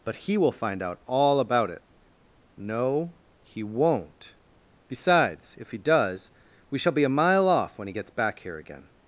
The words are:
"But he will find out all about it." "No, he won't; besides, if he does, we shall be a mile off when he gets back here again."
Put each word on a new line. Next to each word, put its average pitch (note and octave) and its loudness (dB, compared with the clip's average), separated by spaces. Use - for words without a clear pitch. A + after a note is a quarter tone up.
"But A2 -6
he G3+ -2
will D#3+ 4
find G2 -6
out F2+ -8
all C#3 2
about A#2 0
it." E2+ -14
"No, C3 -4
he - -12
won't; A2 -2
besides, C3 0
if - -16
he A2+ -10
does, G2+ 0
we C#3 -4
shall D#3 0
be D3 2
a C3+ 2
mile F3+ 4
off D3+ 0
when G2+ -8
he G2 -10
gets G2 -10
back A2 -4
here F2 -12
again." D2+ -18